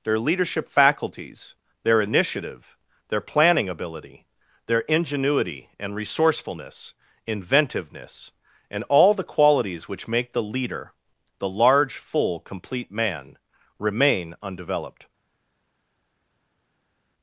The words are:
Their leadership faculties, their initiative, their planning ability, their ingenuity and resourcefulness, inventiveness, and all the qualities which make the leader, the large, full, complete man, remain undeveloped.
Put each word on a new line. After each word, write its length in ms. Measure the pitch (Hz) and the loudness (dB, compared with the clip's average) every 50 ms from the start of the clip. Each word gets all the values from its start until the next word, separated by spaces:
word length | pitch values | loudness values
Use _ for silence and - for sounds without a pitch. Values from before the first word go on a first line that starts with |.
| _ | _
Their 140 | 110 110 | 0 0
leadership 520 | 110 117 143 180 175 180 175 - - - _ | 0 0 -2 0 0 -2 -2 -2 -6 -6 _
faculties, 840 | - 143 139 139 143 - - 95 - - 78 64 55 - - - _ _ _ _ _ _ _ | 4 6 6 6 4 2 -8 -10 -8 -12 -16 -16 -16 -20 -20 -20 _ _ _ _ _ _ _
their 180 | 113 113 110 | 4 4 4
initiative, 760 | 104 101 117 160 185 - - 104 85 78 65 62 - - _ _ _ _ _ _ _ _ | 4 2 2 0 0 0 -4 -6 -8 -8 -12 -14 -20 -20 _ _ _ _ _ _ _ _
their 120 | 107 107 | -4 -4
planning 480 | - - - 147 156 175 175 147 107 92 | -4 0 2 4 4 4 4 2 0 -4
ability, 560 | 90 78 92 85 80 80 - 69 67 - _ _ _ _ _ _ _ _ _ | -6 -8 -8 -10 -10 -12 -14 -14 -20 -20 _ _ _ _ _ _ _ _ _
their 140 | - 117 113 | -2 -2 0
ingenuity 880 | - - 156 160 170 127 143 139 135 139 147 135 110 87 73 65 - _ _ - | 2 0 0 0 0 -2 -4 -2 -2 0 0 0 -2 -2 -6 -12 -16 _ _ -12
and 160 | 104 101 101 | -10 -8 -8
resourcefulness, 960 | 104 107 - - - 160 160 151 - - 107 90 80 69 65 - - - - _ _ _ _ _ _ _ | -8 -8 -6 -2 2 2 2 2 0 -8 -10 -10 -10 -12 -14 -16 -16 -18 -18 _ _ _ _ _ _ _
inventiveness, 1040 | - 110 104 90 92 127 147 151 127 - 104 85 73 - 71 64 - - - - - _ _ _ _ _ _ _ _ | -6 -6 -6 -2 2 2 2 2 2 -4 -6 -6 -6 -14 -16 -16 -16 -16 -18 -18 -20 _ _ _ _ _ _ _ _
and 120 | - 104 113 | -8 -8 -2
all 280 | _ 143 143 170 202 208 | _ 4 6 6 6 4
the 100 | 190 170 | 0 -4
qualities 680 | - - - 147 147 147 135 113 98 90 82 - - | -4 2 4 4 6 6 4 2 -2 -4 -8 -8 -10
which 180 | 98 - - | -10 -10 -6
make 260 | - 113 120 127 _ - | -2 -2 -2 -2 _ -4
the 100 | 123 110 | -4 -4
leader, 500 | 104 110 131 127 107 85 67 65 - _ _ _ _ _ _ _ _ _ _ | -2 -4 -4 -4 -4 -6 -8 -10 -14 _ _ _ _ _ _ _ _ _ _
the 100 | 101 95 | -6 -6
large, 460 | 92 104 117 127 135 143 147 127 - | 2 4 6 6 6 6 2 0 -4
full, 420 | - - - - 156 123 98 87 80 | -16 -14 -4 -2 0 0 0 -2 -4
complete 520 | _ - 98 92 - - 131 123 117 _ | _ -12 -12 -12 -10 -8 -8 -8 -8 _
man, 460 | 98 110 113 104 82 71 67 71 - _ _ _ _ _ _ _ _ | -4 -2 -2 -2 -4 -6 -12 -16 -20 _ _ _ _ _ _ _ _
remain 580 | _ 101 107 101 113 139 143 120 95 85 82 82 _ | _ -4 -2 2 2 2 2 2 0 -4 -8 -12 _
undeveloped. 680 | - 98 92 82 87 82 95 85 78 67 _ _ - _ _ _ _ _ _ _ _ _ _ _ _ _ _ _ _ _ _ _ _ _ _ _ _ _ _ _ _ _ _ _ _ _ _ _ _ _ _ _ _ _ _ _ | -10 -10 -8 -8 -6 -4 -4 -4 -4 -6 _ _ -20 _ _ _ _ _ _ _ _ _ _ _ _ _ _ _ _ _ _ _ _ _ _ _ _ _ _ _ _ _ _ _ _ _ _ _ _ _ _ _ _ _ _ _